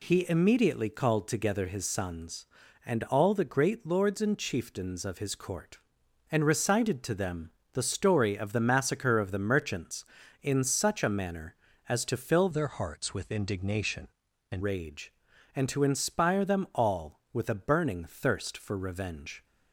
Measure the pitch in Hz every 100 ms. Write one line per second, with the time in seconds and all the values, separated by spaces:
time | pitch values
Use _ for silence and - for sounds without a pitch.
0 | - 180 175 165 185 247 202 117 110 -
1 | 127 110 - 110 104 101 92 101 - -
2 | 92 85 82 - - - - _ - 117
3 | 107 135 180 208 143 - 160 226 156 180
4 | 202 196 214 202 - 135 - - 92 90
5 | 95 90 101 - - 87 - - _ _
6 | _ _ _ 156 151 151 - 208 226 135
7 | - 98 95 85 82 _ _ - 123 -
8 | 196 170 110 101 104 117 117 131 131 143
9 | 131 113 98 101 101 139 143 92 80 -
10 | - - - _ 147 135 131 - 208 208
11 | 123 101 90 82 78 _ _ _ - 120
12 | - 123 - 165 190 151 147 - 92 76
13 | - 101 - 110 98 98 98 107 - -
14 | - _ _ _ _ 95 101 95 80 73
15 | - _ _ _ _ - 131 143 143 139
16 | - - 170 196 190 196 185 - 113 90
17 | 80 _ _ 120 110 104 - 156 156 87
18 | 82 - 139 98 - - - 101 92 90
19 | 95 78 71 - _ _ _